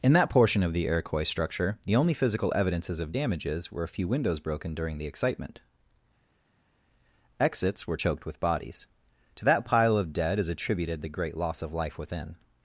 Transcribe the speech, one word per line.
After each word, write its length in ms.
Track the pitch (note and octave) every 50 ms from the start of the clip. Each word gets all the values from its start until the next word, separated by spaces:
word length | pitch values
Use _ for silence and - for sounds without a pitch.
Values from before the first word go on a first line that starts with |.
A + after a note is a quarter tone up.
| -
In 100 | C3 D3+
that 180 | F3+ D#3 -
portion 320 | - C3 A#2 G#2 - G2+ F#2
of 100 | E2+ E2
the 120 | F2 E2
Iroquois 400 | C2+ D#2+ E2+ - - - D2+ D#2
structure 520 | - - - D#2+ - - - F2+ F2+ G#2+ - -
the 120 | G2 G#2
only 200 | A#2+ D#3 F3 D#3
physical 360 | - C3+ A#2+ G2+ G#2+ G#2 F2+ -
evidences 440 | F#2 G2 F#2 F2 F2 F2 - F2 D#2+
of 140 | E2 D2+
damages 580 | D#2+ C3 D3 B2+ F2+ D#2 - D#2 D2+ E2+ E2+ -
were 140 | - E2 E2+
a 40 | D#2+
few 200 | - - F#2 F2
windows 320 | A#2 D3 C3+ F#2+ E2 D2+
broken 340 | - D#2+ D2+ D2 - E2 D#2
during 220 | D#2+ E2 D#2+ D#2
the 100 | D2 D2+
excitement. 540 | D2 - - - B2+ - - C#2 - - - _ _ _ _ _ _ _ _ _ _ _ _ _ _ _ _ _ _ _ _ _ _ _ _ _ _ _ _ _ _ _ _ _ _ _ _
EXITS 460 | C3 E3 - - F#2 F#2 G2 - -
WERE 100 | - D#2+
CHOKED 320 | D#2 - F#2 D2+ D2 -
WITH 140 | D#2+ D2+ _
BODIES. 480 | - E2+ E2 - - A#1 - - - _ _ _ _ _ _ _ _ _ _
"To 100 | - G#2+
that 180 | C3 D#3+ - A#2+
pile 320 | - B2 A#2 A2+ A2+ A2
of 160 | G#2 F#2+ D#2+
dead 280 | D2 F2 D#2+ D#2+ F#2+ G#2
is 80 | F#2
attributed 540 | D#2+ E2 - - - A2 F2 E2+ D#2 E2 D#2
the 140 | D2+ D#2 D2+
great 220 | F2+ F2 D#2 -
loss 240 | D#2+ E2+ E2 D#2+ -
of 100 | E2 D2+
life 280 | D#2+ E2 D#2+ D#2+ - -
within. 380 | D#2 - F2+ D#2+ D#2 E2+ E2+ _ _ _ _ _